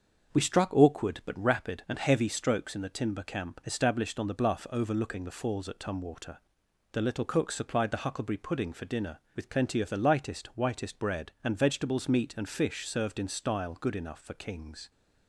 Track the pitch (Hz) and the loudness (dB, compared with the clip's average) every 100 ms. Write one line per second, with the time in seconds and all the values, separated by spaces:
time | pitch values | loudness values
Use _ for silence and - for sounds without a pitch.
0 | _ _ _ 147 - 180 185 - 143 143 | _ _ _ 2 6 4 6 10 10 10
1 | 101 85 - 92 107 120 - 90 - 123 | -4 -2 -8 0 2 2 -2 -8 -6 -2
2 | - 127 110 - - 110 - 104 95 - | 4 4 4 0 0 0 -2 -8 -6 -2
3 | 117 101 - 104 87 - - - 127 117 | -2 -2 -6 -6 -6 -8 -10 2 2 2
4 | 107 - 104 101 117 95 - 120 110 107 | -2 -2 -4 2 0 0 -4 -4 -2 -2
5 | 110 98 90 - 117 101 95 - - 95 | -2 -6 -8 -6 -4 -4 -6 -10 -6 -6
6 | 87 80 - 80 _ _ _ _ _ 113 | -6 -10 -14 -16 _ _ _ _ _ -2
7 | 117 123 117 165 - - 117 117 110 - | 0 -2 0 0 0 -6 -2 0 0 0
8 | 135 - 110 104 - 170 87 - 95 117 | -4 -4 -4 -4 -2 -2 -2 -6 -6 -4
9 | 92 80 _ - - 135 127 120 101 101 | -4 -8 _ -10 -4 0 0 0 0 2
10 | 127 151 - 90 - - 127 113 - - | 4 2 0 -10 -12 -2 -2 -2 -10 -4
11 | 104 87 76 _ 120 101 139 - 135 131 | -2 -2 -6 _ -4 4 2 2 -2 0
12 | - 127 113 - 101 - 135 - - 120 | 2 2 2 -6 -6 0 -2 -2 -6 -2
13 | 107 - 98 - 127 104 90 87 127 101 | -2 -2 -4 -4 -2 -2 -4 -2 -4 -2
14 | 82 76 - - - 87 78 78 - _ | -8 -10 -14 -12 -10 -10 -12 -14 -18 _
15 | _ _ | _ _